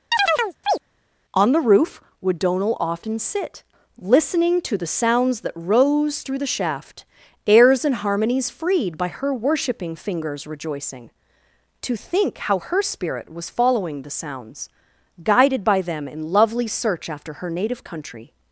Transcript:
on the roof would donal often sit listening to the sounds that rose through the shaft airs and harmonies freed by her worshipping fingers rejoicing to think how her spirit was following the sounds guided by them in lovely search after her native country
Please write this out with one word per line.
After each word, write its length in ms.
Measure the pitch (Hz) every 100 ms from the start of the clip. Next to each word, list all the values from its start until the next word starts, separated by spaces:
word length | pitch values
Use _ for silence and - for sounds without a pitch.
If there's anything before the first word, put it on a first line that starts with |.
| _ 906 762 605 427 - 807 - _ _ _ _ _
on 180 | 185 208
the 80 | 302
roof 400 | 254 208 330 - _ _
would 180 | 185 175
donal 360 | 185 185 208 -
often 380 | 165 170 220 220
sit 460 | - 403 370 - _ _ _ -
listening 640 | 180 269 - 349 339 349
to 160 | - 196
the 80 | 170
sounds 540 | - 233 240 254 240
that 120 | 208 165
rose 640 | 170 226 285 294 302 285
through 160 | - 262
the 80 | 277
shaft 580 | - 175 139 - - _ _ - _ -
airs 360 | 220 247 262
and 120 | 302 226
harmonies 540 | 202 202 220 254 254
freed 460 | - 330 381 196 160
by 120 | 180
her 260 | - 277
worshipping 600 | 254 240 311 - 220 170 160
fingers 500 | - 175 156 147 151
rejoicing 640 | 147 160 143 - 127 120 _ _ _ _ _ _ _
to 140 | - 233
think 420 | - 370 330 -
how 220 | - 190
her 200 | - 370
spirit 500 | - - 170 127 -
was 180 | 165 170
following 520 | - 247 240 175 143
the 80 | 139
sounds 580 | - 156 135 110 143 - _ _ _ _ -
guided 420 | 165 208 269 254
by 160 | 196 196
them 280 | 175 156 143
in 240 | 160 156
lovely 360 | 196 220 233 226
search 400 | - 233 175 -
after 260 | 147 -
her 160 | 147 180
native 340 | 165 214 240
country 480 | - 160 - 113 135 _ _